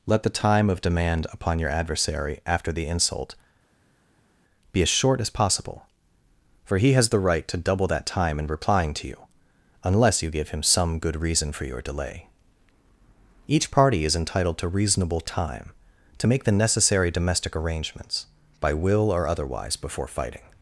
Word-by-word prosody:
Let 110 0 +2
the 110 - +1
time 105 0 +3
of 90 - -2
demand 85 -2 0
upon 90 -7 -3
your 80 - -2
adversary 80 -1 -2
after 85 -1 -1
the 85 0 -5
insult, 85 0 0 1.4
be - - +2
as - - +3
short 130 -1 +4
as 110 - -2
possible, - - -1 0.8
for 95 - -1
he 135 +6 +5
has 125 -3 +5
the 110 - +3
right 85 -5 0
to 90 - -4
double 95 +2 0
that - - -3
time 80 -3 -1
in 75 - -5
replying 80 +1 0
to - - -6
you, - - -12 0.7
unless 100 +2 +4
you 80 - -4
give 75 -1 -5
him 75 - -7
some 80 +1 +4
good 80 -2 -4
reason 80 -2 0
for 75 -1 -8
your 65 - -9
delay. 70 -1 -9 1.2
Each 155 +3 +2
party 135 - +4
is 75 - +3
entitled 85 +1 -2
to 90 - -3
reasonable 95 -3 +1
time, - - -7 0.5
to - - +1
make 130 +4 +2
the 115 - +2
necessary 100 -4 +4
domestic 90 +1 -1
arrangements, 80 -1 -5 0.3
by 70 - 0
will 100 +7 +2
or 85 -3 0
otherwise, 75 -6 -4
before - - -8
fighting. - - -8
85 Hz, 170 wpm, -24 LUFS, 80-105 Hz, 1.4 s, he